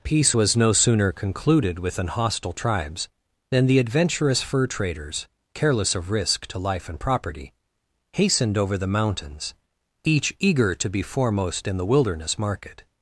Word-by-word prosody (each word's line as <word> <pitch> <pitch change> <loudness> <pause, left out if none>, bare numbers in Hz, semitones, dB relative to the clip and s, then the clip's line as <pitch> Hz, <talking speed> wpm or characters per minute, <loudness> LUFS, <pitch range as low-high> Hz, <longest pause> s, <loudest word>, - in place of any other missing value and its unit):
Peace 150 -5 +4
was 110 -1 +4
no 115 -1 +5
sooner 105 -2 +5
concluded 100 - 0
with 90 0 -5
an 90 -2 -3
hostile 105 -2 -2
tribes, 90 -6 -3 0.4
than 130 0 +4
the 130 +1 +5
adventurous 145 +1 +2
fur 135 -1 0
traders, 80 -10 -6 0.3
careless 130 -10 +2
of 95 -2 -7
risk 105 -5 0
to - - -9
life 95 -2 -4
and 80 -3 -11
property, 70 -2 -4 0.6
hastened 135 - +2
over 100 -1 0
the 95 - -5
mountains, 95 -8 -3 0.5
each 155 -3 +2
eager 130 - +3
to 110 - -2
be 100 -1 -3
foremost 100 -8 -2
in 100 -2 -3
the 90 -1 -4
wilderness 90 - +1
market. 105 -3 -7
105 Hz, 155 wpm, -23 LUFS, 90-130 Hz, 0.6 s, no